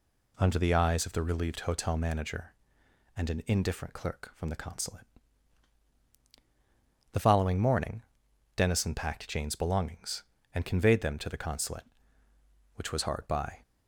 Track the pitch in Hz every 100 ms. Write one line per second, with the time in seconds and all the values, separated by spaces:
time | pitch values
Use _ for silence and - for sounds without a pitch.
0 | _ _ _ - 92 87 87 85 85 82
1 | - 87 82 82 85 - - 82 - 80
2 | 82 78 80 - - _ _ _ _ _
3 | _ - 82 80 - 101 92 - - -
4 | 87 - - - 80 76 - - - -
5 | - - _ _ _ _ _ _ _ _
6 | _ _ _ - _ _ _ _ _ _
7 | _ - 113 101 95 90 120 120 - 110
8 | - _ _ _ _ - 90 85 85 78
9 | 80 - - 80 73 - 85 95 87 -
10 | - - - _ _ 90 - 90 110 113
11 | 76 73 - - 82 73 - - - _
12 | _ _ _ _ _ _ _ - - 76
13 | 76 - - 76 - - _ _